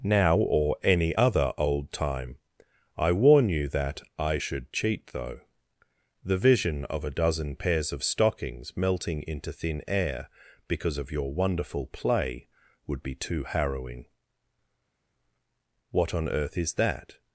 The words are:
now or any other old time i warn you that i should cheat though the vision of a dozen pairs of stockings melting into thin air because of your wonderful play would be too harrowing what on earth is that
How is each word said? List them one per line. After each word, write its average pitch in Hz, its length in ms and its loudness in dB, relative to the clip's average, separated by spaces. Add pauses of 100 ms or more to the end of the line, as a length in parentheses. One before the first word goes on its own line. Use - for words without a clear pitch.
now 98 320 6
or 76 460 2
any 85 340 4
other 95 440 2
old 71 320 0
time 65 480 -4 (580)
i 82 140 2
warn 123 380 6
you 73 200 0
that 69 320 -2 (160)
i 78 220 0
should 67 340 -6
cheat - 360 -4
though 62 340 -8 (800)
the 92 140 0
vision 92 480 2
of 73 200 -6
a 73 60 -4
dozen 78 440 0
pairs 80 380 -2
of 69 100 -6
stockings 65 760 -2
melting 87 460 -2
into 76 300 -8
thin 76 360 -4
air 82 420 -4 (380)
because 80 300 -2
of 69 140 -6
your 71 220 -4
wonderful 78 540 -2
play 69 600 -2 (380)
would 71 160 -4
be 67 120 -6
too 78 300 -4
harrowing 65 600 -4 (1900)
what 90 220 2
on 82 140 0
earth 73 300 -2
is 85 160 -4
that - 440 -4 (160)